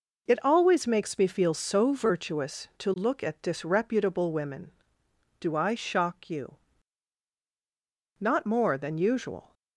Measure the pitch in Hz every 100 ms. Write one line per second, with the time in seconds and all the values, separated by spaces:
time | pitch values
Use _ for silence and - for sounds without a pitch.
0 | _ _ - 240 269 330 359 359 240 220
1 | - - 185 190 170 160 - 202 247 277
2 | - 170 - 151 139 - - _ 202 185
3 | 220 269 - - 185 160 165 196 226 214
4 | 196 180 175 156 143 135 - _ _ _
5 | _ _ _ _ 170 151 180 233 - 190
6 | 175 - - 156 - - _ _ _ _
7 | _ _ _ _ _ _ _ _ _ _
8 | _ _ 202 302 202 233 214 135 143 156
9 | 190 254 - 85 - _ _